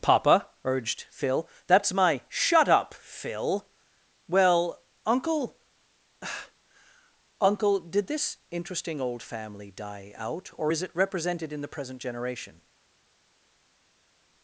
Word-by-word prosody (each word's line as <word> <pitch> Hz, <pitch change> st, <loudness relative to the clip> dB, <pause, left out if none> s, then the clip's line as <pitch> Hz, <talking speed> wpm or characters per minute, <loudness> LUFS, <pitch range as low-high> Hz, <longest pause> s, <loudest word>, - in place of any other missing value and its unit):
"Papa," -, -, +6 dB
urged 130 Hz, -3 st, -2 dB
Phil, 140 Hz, +4 st, -1 dB, 0.2 s
"that's 190 Hz, +2 st, +6 dB
my" 180 Hz, -9 st, +4 dB
"Shut 325 Hz, -3 st, +5 dB
up, -, -, +5 dB
Phil! -, -, -4 dB, 0.6 s
Well, 175 Hz, -2 st, +4 dB, 0.2 s
uncle 260 Hz, +4 st, 0 dB, 1.8 s
uncle, 200 Hz, 0 st, +4 dB
did 190 Hz, +4 st, -1 dB
this 300 Hz, 0 st, -1 dB
interesting 170 Hz, -4 st, -5 dB
old 120 Hz, -2 st, -3 dB
family 105 Hz, -3 st, -10 dB
die 105 Hz, 0 st, -11 dB
out, 115 Hz, +11 st, -7 dB
or 155 Hz, 0 st, 0 dB
is 165 Hz, +2 st, 0 dB
it 185 Hz, -, -8 dB
represented 175 Hz, -3 st, -1 dB
in 150 Hz, -1 st, -6 dB
the 145 Hz, -, -9 dB
present 130 Hz, -3 st, -8 dB
generation?" 125 Hz, 0 st, -7 dB
165 Hz, 110 wpm, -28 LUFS, 125-190 Hz, 1.8 s, Papa